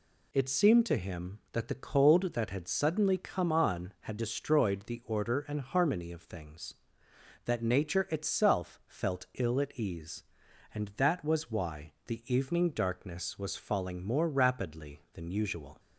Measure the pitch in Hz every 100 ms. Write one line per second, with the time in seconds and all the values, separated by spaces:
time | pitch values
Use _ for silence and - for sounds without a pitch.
0 | _ _ _ 139 131 - 208 233 233 123
1 | 92 90 90 104 _ 117 - 123 - 143
2 | 143 175 180 - 110 98 85 - 151 185
3 | 196 185 - - 175 160 135 87 90 _
4 | - 104 113 - - 151 107 98 - 117
5 | - 107 104 131 143 147 127 185 175 92
6 | 85 87 - 85 76 80 - - _ _
7 | _ - - - - 120 113 127 151 190
8 | 185 156 - - 208 98 87 - _ -
9 | 104 92 - - 120 127 143 - 104 85
10 | 78 - _ _ _ - - 107 101 -
11 | 135 175 147 160 - 110 87 76 78 _
12 | - 117 - 123 135 170 175 - 95 95
13 | 95 90 - - 98 - - 101 92 90
14 | 92 135 170 135 127 127 90 80 76 71
15 | _ - 82 98 107 87 69 - _